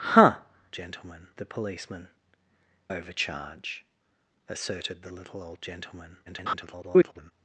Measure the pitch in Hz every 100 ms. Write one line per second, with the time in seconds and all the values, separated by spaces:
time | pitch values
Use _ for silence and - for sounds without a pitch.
0 | - 220 175 - - - - - 87 -
1 | 90 85 87 - 101 - 107 90 - 92
2 | 85 _ _ _ _ _ _ _ - 92
3 | 78 - - 73 73 80 - - _ _
4 | _ _ _ _ - - - 92 - 87
5 | 90 90 92 101 85 85 - 90 - 90
6 | 82 87 - 92 95 - 90 90 92 90
7 | - - 76 _